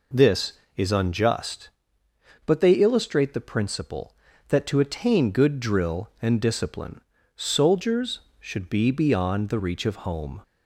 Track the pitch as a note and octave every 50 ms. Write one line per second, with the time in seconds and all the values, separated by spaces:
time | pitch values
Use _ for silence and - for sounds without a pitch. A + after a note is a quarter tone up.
0 | _ _ C3 B2+ C3+ A2+ F#2 - - - - _ _ _ _ - G2+ F#2 G#2 G2
1 | F#2+ F2+ F2 F#2+ G#2+ A#2 - - - - - - - - _ _ _ _ _ _
2 | _ _ _ _ _ _ - _ _ - D#3+ D3+ - F3+ F#3+ F3 G3+ A3 B3+ A3+
3 | - - - D3+ C#3 C3+ - A#2 - - - A#2 G#2 G2+ - - F#2+ _ - D2+
4 | - - _ _ _ _ _ _ _ - - C#3+ - - - C#3 C#3+ C#3+ - -
5 | - A#3+ A#3+ F#3 C3+ G#2+ F#2 B2 C#3 D3+ D3 C3 A#2+ A2+ G#2 F#2+ F2 E2 E2 F2
6 | G#2+ - _ _ - A2+ A#2+ A2 A2+ A#2 A2+ - - - - - - - - -
7 | _ _ _ _ _ _ _ - - - - - C#3+ E3 G3 F3+ - A#3 A3+ A#3+
8 | B3+ A#3 - - _ _ _ _ - - - G#2+ F#2 - - G#2 A2 B2+ C3 D3+
9 | D#3+ D3 A#2+ F#2 F2+ F2+ F#2+ G#2 G#2+ G2+ A#2+ A2 F#2+ F2+ F2 - - A2+ G2 -
10 | - G2 E2+ D#2+ D2+ C#2 C#2 G2 - _ _ _ _